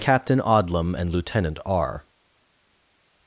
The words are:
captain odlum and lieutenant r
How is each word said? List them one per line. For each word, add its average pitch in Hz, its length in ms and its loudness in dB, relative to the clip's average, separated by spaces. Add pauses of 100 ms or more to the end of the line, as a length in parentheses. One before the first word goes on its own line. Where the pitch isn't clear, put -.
captain 131 380 2
odlum 87 560 2
and 87 140 -2
lieutenant 85 560 -2
r 85 400 -2 (1200)